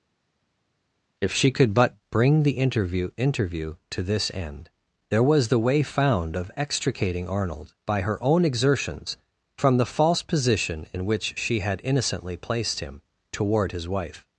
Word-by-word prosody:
If - - -1
she 135 - +5
could 130 -5 +3
but 125 -2 +4 0.2
bring 140 +7 +5
the 135 -3 +1
interview 95 -9 0
interview 95 - -2 0.2
to 95 - -4
this 105 +2 0
end 75 -6 -10 0.4
there 110 +3 +4
was 145 -4 +4
the 125 - +3
way 130 +6 +3
found 130 - 0
of 90 +4 -6
extricating 115 - -2
Arnold, 95 -4 -5
by 105 -2 0
her 105 +3 -3
own 160 +7 +4
exertions, 135 -2 0 0.4
from 135 -3 +4
the 115 -6 +1
false 165 +3 +3
position 110 - 0
in 90 0 -5
which 110 0 -1
she 115 -3 -1
had 95 -3 -2
innocently 95 -10 -1
placed 115 +4 -3
him 70 -3 -11 0.3
toward 105 -3 0
his 85 -2 -7
wife! 90 -4 -6
110 Hz, 155 wpm, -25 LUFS, 90-130 Hz, 0.4 s, she